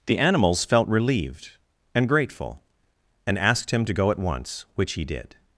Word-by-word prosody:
The - - +2
animals 90 0 +3
felt 115 -1 +4
relieved 110 - -1 0.4
and 120 0 +2
grateful, 145 -3 -1 0.7
and 100 - +1
asked 115 +5 +2
him 115 -1 +1
to 105 - -3
go 100 0 +1
at 105 - -3
once 80 -10 -6
which - - -2
he - - -5
did. - - -10
110 Hz, 170 wpm, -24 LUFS, 90-120 Hz, 0.7 s, felt